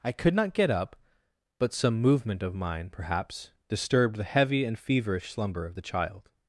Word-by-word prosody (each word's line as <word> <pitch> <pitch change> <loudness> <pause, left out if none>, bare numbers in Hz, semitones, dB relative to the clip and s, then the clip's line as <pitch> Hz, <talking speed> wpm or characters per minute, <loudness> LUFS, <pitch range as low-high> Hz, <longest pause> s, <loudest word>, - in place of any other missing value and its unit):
I 120 - -1
could 170 +6 +3
not 210 -2 +2
get 200 -1 +4
up, - - -2 0.6
but 125 -2 +1
some 115 -3 +2
movement 120 -7 +3
of 95 0 -4
mine, 85 -2 -5
perhaps, 90 - -6 0.2
disturbed 120 +2 +2
the 105 - -4
heavy 140 +4 +3
and 115 -2 -4
feverish 110 -8 -1
slumber 95 -6 -4
of 85 +3 -11
the 95 - -9
child. - - -5
115 Hz, 185 wpm, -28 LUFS, 95-135 Hz, 0.6 s, get